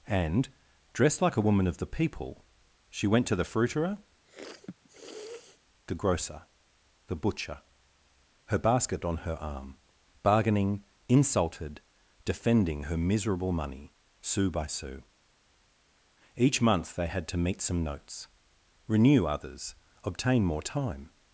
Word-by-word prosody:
And, 95 +7 +1 0.4
dressed 150 0 +4
like 175 -7 +3
a 110 -1 +3
woman 100 -3 +4
of 90 - -2
the - - -6
people, 160 -1 -4 0.4
she - - -2
went 115 +4 +4
to 105 - +2
the 90 - -1
fruiterer, 155 - 0 1.9
the - - -5
grocer, - - -2 0.6
the - - -5
butcher, - - -4 0.8
her - - 0
basket 115 -6 +2
on 85 -2 -2
her 80 -2 -5
arm, 70 -4 -10 0.5
bargaining, 100 -1 +3 0.2
insulted, 85 - +3 0.4
defending 90 -11 +1
her 80 +3 -4
miserable 95 0 0
money 75 -3 -6 0.3
sou 95 -2 0
by 80 -2 -4
sou. 65 -2 -7 1.3
Each 130 +2 +4
month 105 -8 +3
they 85 -1 -2
had 85 -1 -5
to - - -4
meet 90 +3 -1
some 85 -2 0
notes, 70 -2 -8 0.6
renew 115 - +6
others, 75 -1 -6 0.3
obtain 115 +4 +1
more 75 -3 -2
time. 105 - -5
95 Hz, 125 wpm, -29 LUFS, 80-115 Hz, 1.9 s, renew